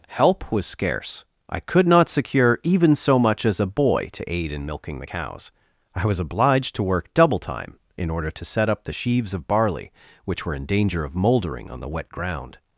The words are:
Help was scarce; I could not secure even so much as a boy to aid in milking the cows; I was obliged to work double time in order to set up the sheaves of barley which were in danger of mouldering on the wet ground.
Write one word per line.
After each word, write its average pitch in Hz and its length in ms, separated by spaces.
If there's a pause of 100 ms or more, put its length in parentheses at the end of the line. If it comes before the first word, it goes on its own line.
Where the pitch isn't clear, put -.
Help - 440
was 101 140
scarce; - 600 (220)
I - 120
could 185 280
not 170 220
secure 127 540
even 170 320
so 135 240
much 113 260
as 107 140
a 101 80
boy 95 460
to - 140
aid 85 240
in 71 140
milking 76 320
the 64 80
cows; 65 480 (420)
I 87 120
was 98 160
obliged 123 560
to 104 80
work 92 280
double 156 260
time 57 400 (180)
in 85 120
order 80 220
to - 140
set 110 240
up - 160
the - 80
sheaves 120 400
of 85 160
barley 101 420 (320)
which - 220
were 80 100
in 69 100
danger 90 380
of 71 140
mouldering 92 520
on 62 120
the 65 80
wet 80 180
ground. 80 520 (180)